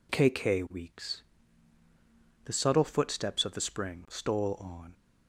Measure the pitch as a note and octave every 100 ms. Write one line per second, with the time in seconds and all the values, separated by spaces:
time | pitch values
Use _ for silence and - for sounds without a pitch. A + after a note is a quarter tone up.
0 | _ - C3+ - A2+ F#2 F2+ F#2 E2+ -
1 | - - _ _ _ _ _ _ - _
2 | _ - _ _ - - C3+ C#3+ D3 -
3 | - - G#2 - G2+ G2 - - F#2+ F2
4 | E2+ - - G#2+ G2+ G2 F#2+ E2+ F2 -
5 | _ _